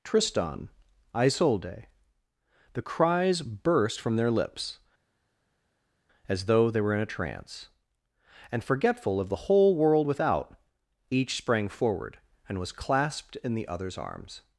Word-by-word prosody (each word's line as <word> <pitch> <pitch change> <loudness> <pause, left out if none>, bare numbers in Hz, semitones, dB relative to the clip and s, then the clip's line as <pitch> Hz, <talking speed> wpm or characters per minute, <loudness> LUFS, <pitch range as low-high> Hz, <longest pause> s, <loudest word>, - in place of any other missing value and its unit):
"Tristan!" 220 0 0 0.4
"Isolde!" - - +1 0.8
The - - -5
cries 175 +1 +2
burst 115 - 0
from 115 -2 -1
their 115 +1 +2
lips, 110 - -3 1.5
as 95 -1 -3
though 115 +1 +5
they 110 -1 0
were 105 0 +1
in 105 - 0
a - - -3
trance; - - -8 0.8
and 120 -2 -4
forgetful 135 - +1
of 95 - -4
the 100 - -5
whole 195 -1 +6
world 155 -1 +4
without, 145 -1 -1 0.5
each 130 -1 0
sprang 110 -4 0
forward - - -3 0.3
and 95 -2 -5
was 90 -1 -6
clasped 140 +2 -2
in 120 -3 -4
the 110 - -5
other's 95 +1 -8
arms. - - -11
120 Hz, 130 wpm, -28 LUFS, 105-155 Hz, 1.5 s, whole